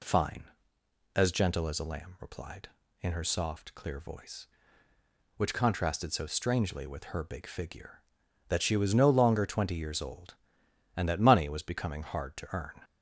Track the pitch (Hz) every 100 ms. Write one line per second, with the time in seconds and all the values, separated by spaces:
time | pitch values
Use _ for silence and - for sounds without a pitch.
0 | - 92 73 - - _ _ _ _ _
1 | _ - 92 - 92 87 82 78 80 78
2 | 90 92 - - - 98 - _ _ _
3 | 92 85 80 - 82 76 - - 98 69
4 | - - - - - _ _ _ _ _
5 | _ _ _ _ 104 - 120 98 82 -
6 | 78 - 78 - 123 123 101 71 71 69
7 | - 87 73 65 - - 82 - - -
8 | _ _ _ _ _ 87 - 107 101 113
9 | 143 127 120 107 101 - 95 85 78 76
10 | 69 65 87 - _ _ _ _ _ -
11 | 87 85 113 107 71 76 - 85 85 73
12 | 78 82 67 - - 90 80 - - _